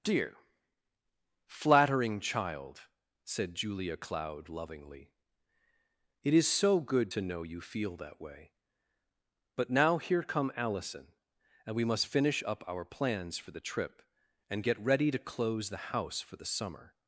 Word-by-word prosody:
"Dear, -, -, +1 dB, 1.1 s
flattering 135 Hz, -7 st, +5 dB
child!" 75 Hz, -9 st, -4 dB, 0.4 s
said 85 Hz, -, -4 dB
Julia 95 Hz, -3 st, -4 dB
Cloud 80 Hz, +1 st, -7 dB
lovingly. 75 Hz, -4 st, -12 dB, 1.1 s
"It 145 Hz, -, +2 dB
is 165 Hz, -1 st, +8 dB
so 200 Hz, 0 st, +6 dB
good 130 Hz, -6 st, +1 dB
to 105 Hz, -, -2 dB
know 90 Hz, -3 st, -5 dB
you 85 Hz, +1 st, -10 dB
feel 100 Hz, -1 st, -6 dB
that 75 Hz, -3 st, -13 dB
way! -, -, -15 dB, 1.0 s
But 125 Hz, 0 st, -1 dB
now 150 Hz, +6 st, +6 dB
here 175 Hz, +2 st, +1 dB
come 140 Hz, -4 st, -1 dB
Allison, 110 Hz, -6 st, -5 dB, 0.5 s
and 110 Hz, -, -6 dB
we 115 Hz, -, +1 dB
must 115 Hz, -1 st, +2 dB
finish 145 Hz, 0 st, +2 dB
up 105 Hz, -, -4 dB
our 90 Hz, -1 st, -6 dB
plans 100 Hz, -5 st, -3 dB
for -, -, -14 dB
the -, -, -11 dB
trip -, -, -5 dB, 0.5 s
and 100 Hz, +1 st, -4 dB
get 120 Hz, -3 st, +1 dB
ready 135 Hz, +6 st, +4 dB
to 130 Hz, -, -1 dB
close 110 Hz, -5 st, -3 dB
the 100 Hz, -, -9 dB
house -, -, -2 dB
for -, -, -14 dB
the -, -, -17 dB
summer." -, -, -5 dB
110 Hz, 150 wpm, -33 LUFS, 85-135 Hz, 1.1 s, is